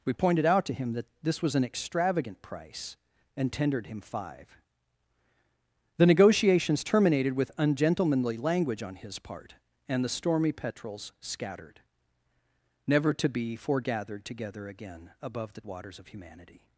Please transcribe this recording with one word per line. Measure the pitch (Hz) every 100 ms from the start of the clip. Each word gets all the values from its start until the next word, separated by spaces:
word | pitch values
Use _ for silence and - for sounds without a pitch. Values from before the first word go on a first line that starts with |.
We | -
pointed | 120 185 170
out | 156 190
to | 180
him | 120 123
that | 117 - _
this | 156 160
was | 160
an | 135
extravagant | 123 - - 170 180 175 117 95
price, | - 85 80 - - - _ _ _ -
and | 131
tendered | - 147 135 101
him | 107
five. | - 110 90 65 76 - _ _ _ _ _ _ _ _ _ _ _ _ _ -
The |
negotiations | 170 165 202 208 208 180 - 151
terminated | - 214 190 143 135
with | 131 127 -
ungentlemanly | 151 139 151 170 175 131 123 113
language | 147 180 151 107
on | 101 95
his | 107 -
part, | - 90 - - _ _ -
and | 127
"The | 123
Stormy | - 170 160 160
Petrels" | 147 123 - 113 104 - _
scattered, | - - 104 87 80 - _ _ _ _ _ _ _ _ _ _
never | - 147 151
to | 143 147
be | 120 117
foregathered | 113 - 135 120 113 104 104
together | - 117 107 104 101
again | 98 104 85 85 _
above | 135 117 110
the | -
waters | 104 92 95 90
of | 92
humanity. | 104 85 82 87 - _